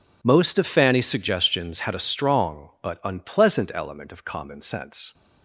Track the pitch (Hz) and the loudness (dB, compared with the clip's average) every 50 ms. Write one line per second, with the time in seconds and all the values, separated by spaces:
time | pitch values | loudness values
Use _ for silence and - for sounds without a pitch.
0 | _ _ _ _ - 120 131 165 175 - - 202 175 - - 160 139 131 127 127 | _ _ _ _ 4 6 6 6 6 4 0 0 -2 2 4 4 6 6 6 4
1 | 120 - - 110 92 - 98 90 - - - 92 85 85 82 - - - 92 90 | 2 0 -2 -4 -2 -2 -2 0 0 0 0 -2 -6 -8 -8 -6 -6 -6 -4 -4
2 | - - - - 143 139 143 127 95 80 76 73 73 - _ _ - 90 85 _ | -4 -4 -2 0 2 2 2 2 2 0 -4 -10 -18 -20 _ _ -8 -8 -8 _
3 | - 98 92 92 _ - - - 220 208 - - 101 80 - 82 78 73 73 73 | -6 -6 -6 -6 _ -2 4 4 4 6 4 0 -2 -2 -4 -6 -6 -8 -10 -14
4 | 73 73 - - _ - - 82 76 71 71 73 - - - 92 67 - - - | -14 -16 -18 -16 _ -10 -10 -10 -10 -10 -12 -8 -6 -6 -6 -6 -10 -12 -12 -12
5 | - - _ _ _ _ _ _ | -12 -12 _ _ _ _ _ _